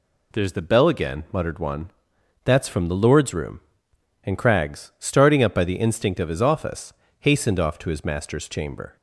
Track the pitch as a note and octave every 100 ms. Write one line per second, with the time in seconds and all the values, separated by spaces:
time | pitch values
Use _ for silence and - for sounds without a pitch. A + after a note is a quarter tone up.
0 | _ _ _ A2+ G2 - D#2+ A2+ E3 C3
1 | D2 C#2+ D2 F#2+ E2+ D#2 D#2 C#2+ F2+ _
2 | _ _ _ _ - B2+ - - E2+ F#2
3 | A2+ D3 C3+ F2 A#1 - _ _ _ _
4 | _ _ - F#2+ B2 G2+ D2+ C#2+ - _
5 | - C#3+ C#3+ D3 A2 - F2 F2+ A2+ A2
6 | G#2+ F#2 E2 E2 B2+ D#3 - - - _
7 | _ _ D3 D3 B2 F2+ D#2 - F#2+ D#2
8 | F2 D2 - D2+ - - D2 A1+ - _